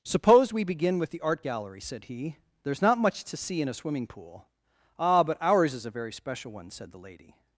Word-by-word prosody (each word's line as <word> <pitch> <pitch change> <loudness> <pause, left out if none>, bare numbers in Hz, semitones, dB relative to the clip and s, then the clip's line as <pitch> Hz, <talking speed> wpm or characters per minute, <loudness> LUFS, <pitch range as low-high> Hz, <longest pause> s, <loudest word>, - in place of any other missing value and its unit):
"Suppose 230 +6 +6
we 220 -1 -2
begin 180 -1 -1
with 160 - -4
the 170 - -11
art 155 0 -2
gallery," 105 -8 -8
said 110 -1 -11
he. 140 +7 -10 0.3
"There's 140 +2 -5
not 235 +4 +5
much 200 -3 0
to - - -10
see 175 -4 -5
in 140 - -2
a - - -5
swimming 135 -1 -6
pool." - - -20 0.5
"Ah, 175 +1 +5
but 160 -1 -4
ours 170 -4 +4
is 120 -2 -10
a 115 - -9
very 115 -1 -9
special 130 +2 -10
one," 100 -4 -16
said 85 - -14
the 95 - -21
lady. 90 -4 -22
150 Hz, 230 wpm, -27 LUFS, 115-180 Hz, 0.5 s, Suppose